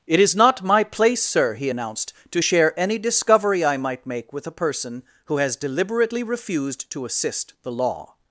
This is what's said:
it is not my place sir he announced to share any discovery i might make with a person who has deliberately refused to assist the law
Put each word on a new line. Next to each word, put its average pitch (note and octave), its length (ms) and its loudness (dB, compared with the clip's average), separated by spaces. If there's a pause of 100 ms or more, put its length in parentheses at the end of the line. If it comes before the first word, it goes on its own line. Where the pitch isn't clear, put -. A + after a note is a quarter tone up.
it D#3+ 120 4
is F#3+ 160 4
not A#3 280 4
my G3+ 200 4
place A3+ 400 2
sir C3 300 0
he C3 160 -4
announced A#2+ 460 -6 (180)
to E3+ 100 0
share E3 400 2
any G3+ 200 -2
discovery G3+ 680 2
i C#3+ 120 2
might C3 280 -6
make B2 260 -6
with C#3+ 160 -10
a E3 40 -8
person C3 520 -6 (220)
who D3 140 -2
has C#3 180 0
deliberately A3 640 -2
refused F3+ 680 -4
to C3 140 -8
assist - 580 -6
the B2+ 80 -6
law A#2 460 -4 (140)